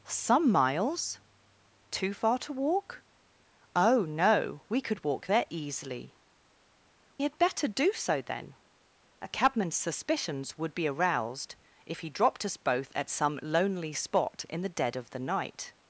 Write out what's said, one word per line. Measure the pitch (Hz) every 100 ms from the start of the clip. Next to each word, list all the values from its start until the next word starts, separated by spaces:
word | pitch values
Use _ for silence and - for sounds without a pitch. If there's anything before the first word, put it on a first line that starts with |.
"Some | - - - 262 311
miles." | 175 131 143 233 339 - - _ _ _ _ _ _ _
"Too | - 190
far | 202 220 247
to | -
walk?" | 262 277 370 - - _ _ _ _ _ _ _
"Oh, | 175 196 254
no, | 160 151 190 185 - - _
we | 254
could | - 208
walk | 151 131 -
there | 214 -
easily." | 165 147 - 131 123 127 _ _ _ _ _ _ _ _ _ _ -
"Had | 285 _
better | 349 - 254
do | 202 320
so, | - - 147
then. | 131 123 - - _ _ _ _ _ _
A | -
cabman's | - 247 233 180 -
suspicions | - - - 302 - 139 135 -
would | 160
be | 180 156
aroused | 139 180 143 113 131 - - _ _ -
if | 165
he | 160
dropped | 139 240 -
us | 202 -
both | - 127 139 -
at | 139
some | - 147 147
lonely | 156 160 196 180 160
spot | 151 - 196 127 - -
in | 156
the | 185
dead | 165 127 123
of | 120
the | 123
night." | 131 185 - - - _